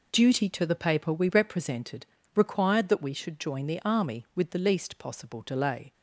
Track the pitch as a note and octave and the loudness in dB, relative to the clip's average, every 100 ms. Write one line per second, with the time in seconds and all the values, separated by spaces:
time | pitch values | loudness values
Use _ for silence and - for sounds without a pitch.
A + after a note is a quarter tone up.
0 | _ - A#3+ B3 G3+ - E3 E3+ E3+ D#3 | _ 4 4 4 0 -2 -2 0 2 0
1 | - D#3+ F#3 G#3 G#3+ F3+ - A#2+ A#2+ A#2+ | 0 0 4 4 2 -4 -4 -6 -6 -12
2 | - _ _ - G#3 - F#3+ G#3+ F#3 G#3 | -16 _ _ 0 2 2 2 2 2 0
3 | C#3 C#3 - D#3 D#3+ C3+ C#3+ E3+ G#3 A3+ | 0 -6 -8 -6 -6 -4 -4 -4 0 0
4 | D#3+ A2+ - - E3+ F3+ F#3+ G3 - - | 0 -4 -6 -4 -2 0 2 0 -2 -12
5 | C3 - - A#2 - C3 C#3 A#2+ A#2+ _ | -12 -12 -12 -12 -6 -2 -2 -4 -12 _